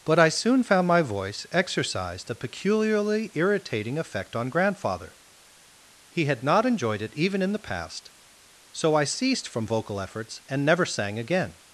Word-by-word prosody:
But 160 Hz, +2 st, +4 dB
I 165 Hz, -1 st, +9 dB
soon 235 Hz, +11 st, +3 dB
found 185 Hz, -5 st, +4 dB
my 170 Hz, -1 st, +6 dB
voice 100 Hz, -6 st, -6 dB
exercised 90 Hz, +2 st, -1 dB
a 120 Hz, -, -5 dB
peculiarly 210 Hz, -, 0 dB
irritating 155 Hz, -, 0 dB
effect 100 Hz, -, -7 dB
on 115 Hz, +2 st, -3 dB
grandfather. 190 Hz, +6 st, -1 dB, 0.9 s
He 170 Hz, -2 st, 0 dB
had 140 Hz, -2 st, -1 dB
not 200 Hz, -, +4 dB
enjoyed 115 Hz, -, 0 dB
it 110 Hz, -, -8 dB
even 190 Hz, +6 st, 0 dB
in 185 Hz, +1 st, +1 dB
the 215 Hz, -, -2 dB
past, -, -, -9 dB, 0.6 s
so 160 Hz, -1 st, +1 dB
I 150 Hz, -, +5 dB
ceased 255 Hz, -, 0 dB
from 115 Hz, -3 st, -5 dB
vocal 110 Hz, -2 st, -3 dB
efforts 110 Hz, +4 st, -9 dB
and 135 Hz, +1 st, -2 dB
never 170 Hz, +3 st, +5 dB
sang 105 Hz, -2 st, -3 dB
again. 175 Hz, +10 st, -1 dB
160 Hz, 165 wpm, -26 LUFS, -, 0.9 s, I